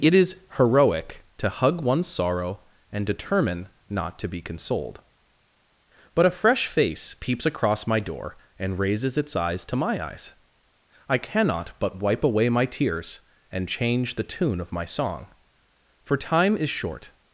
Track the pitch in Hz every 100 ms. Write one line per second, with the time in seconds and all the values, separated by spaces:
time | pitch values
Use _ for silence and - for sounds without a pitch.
0 | 151 185 180 - - - 123 131 131 80
1 | - - - - 101 - 131 170 127 139
2 | 180 - 90 90 90 101 _ _ _ 104
3 | 104 101 - 196 123 87 98 _ _ 101
4 | 82 - 98 87 - 82 - 113 62 -
5 | _ _ _ _ _ _ _ _ _ _
6 | - - 180 175 214 254 - - 110 76
7 | - - - 120 160 - 107 107 - 110
8 | 87 69 73 - _ - 95 92 98 107
9 | 131 139 147 92 87 90 - 127 180 190
10 | 78 - - - _ _ _ _ _ _
11 | - 131 - 214 208 85 - - 101 92
12 | 101 117 147 107 120 120 127 - 131 82
13 | - - _ _ _ 92 92 - 117 123
14 | 123 - 107 - 170 90 87 87 85 -
15 | 127 76 - - _ _ _ _ _ _
16 | - 139 - 165 190 214 156 - 87 78
17 | - _ _